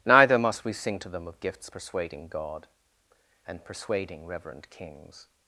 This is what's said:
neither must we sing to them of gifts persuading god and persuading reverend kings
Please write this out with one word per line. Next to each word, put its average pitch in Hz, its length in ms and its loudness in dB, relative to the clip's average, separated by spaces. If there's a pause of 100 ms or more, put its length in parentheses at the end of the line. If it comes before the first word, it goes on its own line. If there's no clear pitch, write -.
neither 127 320 10
must 117 260 0
we 110 100 -4
sing 101 260 -6
to 95 100 -14
them 87 180 -8
of 85 120 -16
gifts - 300 -6
persuading 82 600 -8
god 78 400 -8 (800)
and 90 180 -12
persuading 90 600 -4
reverend 85 420 -10
kings 80 600 -18 (180)